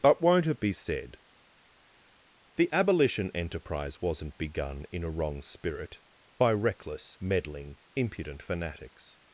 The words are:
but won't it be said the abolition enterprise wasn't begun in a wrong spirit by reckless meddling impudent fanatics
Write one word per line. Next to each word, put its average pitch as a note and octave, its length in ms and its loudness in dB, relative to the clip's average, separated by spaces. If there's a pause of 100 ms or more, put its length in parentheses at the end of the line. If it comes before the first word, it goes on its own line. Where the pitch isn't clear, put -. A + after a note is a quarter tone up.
but C#3+ 200 6
won't F3 260 6
it D3+ 120 0
be G#2 140 2
said B1+ 440 -6 (1400)
the E3+ 180 4
abolition D#3+ 640 4
enterprise D#2+ 640 -4
wasn't D#2 360 -2
begun D2 540 -6
in F2 120 -6
a E2 60 -4
wrong D#2 320 -2
spirit - 600 -8 (360)
by A#2 160 4
reckless G2+ 640 -2
meddling D2+ 580 -2 (180)
impudent D#2 480 -4
fanatics - 800 -8 (140)